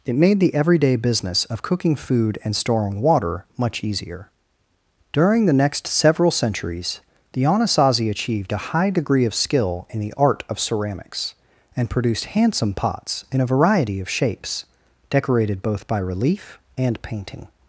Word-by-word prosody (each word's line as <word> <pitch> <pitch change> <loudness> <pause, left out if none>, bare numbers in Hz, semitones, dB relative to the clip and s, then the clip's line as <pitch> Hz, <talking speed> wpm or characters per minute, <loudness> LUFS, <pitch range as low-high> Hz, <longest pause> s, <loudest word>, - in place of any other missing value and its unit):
It 120 - -3
made 185 +8 +5
the 175 -3 +3
everyday 150 -3 +4
business 110 -6 +1
of 115 -4 -8
cooking 180 -3 0
food 115 -6 -1
and 110 -1 -3
storing 105 -2 -1
water 110 - +2
much 120 -5 -3
easier. 100 -3 -6 0.8
During 205 +9 +4
the 165 - +4
next 140 +1 +2
several 160 +2 +4
centuries 90 - -3 0.3
the 130 - -1
Anasazi 135 - +3
achieved 105 -1 -4
a 105 -2 -5
high 170 +5 +2
degree 145 -9 +2
of 110 -4 -1
skill 90 - 0
in 110 - -6
the 105 0 -6
art 140 -3 +3
of 110 - -5
ceramics 105 -4 -4 0.4
and 120 -2 -2
produced 120 - -2
handsome 210 - +2
pots 85 - -4
in 130 - 0
a 130 - +2
variety 135 - +2
of 95 - -9
shapes, - - -2 0.4
decorated 115 -8 +1
both 105 -3 -4
by 110 -2 -2
relief 120 - -3 0.2
and 125 -4 -1
painting. 105 -4 -11
120 Hz, 155 wpm, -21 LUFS, 105-150 Hz, 0.8 s, made